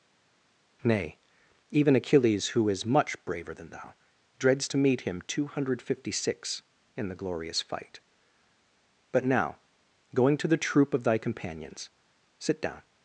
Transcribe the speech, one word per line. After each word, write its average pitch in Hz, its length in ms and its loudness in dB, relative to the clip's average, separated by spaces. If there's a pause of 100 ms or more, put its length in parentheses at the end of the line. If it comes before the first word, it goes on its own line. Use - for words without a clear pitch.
(800)
Nay, 101 360 0 (520)
even 147 240 4
Achilles, 117 540 4
who 110 220 2
is 98 160 -2
much 135 380 0
braver 85 280 -6
than 80 160 -14
thou, - 240 -18 (460)
dreads 131 300 2
to - 80 -4
meet 139 240 4
him 90 260 -6
two 147 220 -4
hundred 131 340 -4
fifty - 520 -4
six - 300 -8 (340)
in 107 120 -6
the 92 60 -6
glorious 85 480 -6
fight. - 380 -10 (1080)
But 123 140 0
now, 117 320 0 (580)
going 131 240 4
to 170 100 -4
the 160 100 2
troop - 340 2
of 127 120 -2
thy 117 120 4
companions, 82 720 -8 (500)
sit - 220 -2
down. - 260 -8 (180)